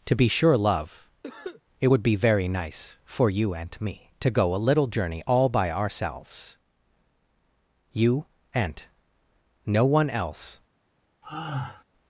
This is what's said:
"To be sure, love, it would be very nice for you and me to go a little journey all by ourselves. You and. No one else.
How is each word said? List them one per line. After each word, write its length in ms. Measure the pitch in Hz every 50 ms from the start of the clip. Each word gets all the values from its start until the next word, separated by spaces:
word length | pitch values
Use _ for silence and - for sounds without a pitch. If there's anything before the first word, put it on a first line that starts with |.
| _
"To 100 | - 135
be 120 | 110 131
sure, 300 | 113 - - 160 165 147
love, 500 | 107 101 104 95 78 78 - - - - _ _ _ - 277 - - - 370 330 - _ _ _ _
it 60 | -
would 180 | 127 135 117
be 140 | 101 117 107
very 320 | 95 107 117 107 101 92 90
nice 480 | 92 92 85 78 - - - - - _ _
for 260 | - - - 131 107
you 240 | 92 101 110 101 87
and 260 | 82 85 87 - -
me 300 | 107 101 92 - _ _ _ _
to 100 | - 131
go 280 | 107 123 98 87 90
a 100 | 101 107
little 220 | 123 147 151 143 120
journey 340 | - 117 95 82 82 82 -
all 240 | - 123 127 131 127
by 220 | 117 113 95 87
ourselves. 840 | 80 92 104 98 - - 107 80 65 67 - - - - - - - _ _ _ _ _ _ _ _ _ _ _ _ _ _ _ _ _ _ _ _ _ _ _ _ _ _ _
You 340 | _ 110 113 120 123 143 - _ _ _ _ _
and. 300 | - 127 104 82 73 - - _ _ _ _ _ _ _ _ _ _ _ _ _ _ _ _
No 200 | 104 104 107 123
one 260 | 135 147 156 151 139
else. 480 | 110 113 92 76 76 - - - - - _ _ _ _ _ _ _ _ _ _ _ _ _ - 156 156 160 151 143 135 - - - - _ _ _ _ _